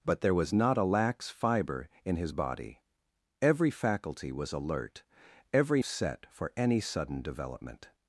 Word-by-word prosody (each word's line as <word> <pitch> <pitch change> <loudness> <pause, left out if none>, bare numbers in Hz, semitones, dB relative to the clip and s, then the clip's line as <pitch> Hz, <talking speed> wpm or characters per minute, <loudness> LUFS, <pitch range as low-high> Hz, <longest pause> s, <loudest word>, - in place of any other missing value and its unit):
But - - 0
there 95 - +4
was 85 -2 +1
not 115 +4 +4
a - - +4
lax 110 +6 +1
fiber 105 - 0 0.2
in 95 -2 0
his 85 -2 -3
body; 75 - -5 0.6
every 155 +3 +6
faculty 105 - -3
was 70 +2 -6
alert, 75 +2 -5 0.5
every 140 0 +5
set - - -4
for - - -7
any 120 -1 +3
sudden 70 -8 -4
development. 65 +1 -10
105 Hz, 150 wpm, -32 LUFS, 75-120 Hz, 0.6 s, every